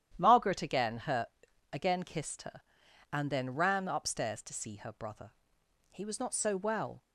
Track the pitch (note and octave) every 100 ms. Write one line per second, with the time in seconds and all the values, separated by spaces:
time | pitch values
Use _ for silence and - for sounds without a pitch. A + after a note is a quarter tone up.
0 | _ - F#3 A#3+ G#3 F3 D#3+ C#3 A#2 A#2
1 | E3 B2 A2+ _ - _ _ D3 F#3 F3+
2 | F3+ E3 - - - - _ _ _ -
3 | - D3 C#3+ C#3 B2+ B2+ F#3 G3 F#3 D3
4 | - - A#2 G#2+ - - A2+ G#2 A#2+ -
5 | A2 G#2 G#2 _ _ _ _ _ _ -
6 | G#3 G#3 B3+ - G#3+ F#3+ G#3+ A3 B2+ A#2+
7 | _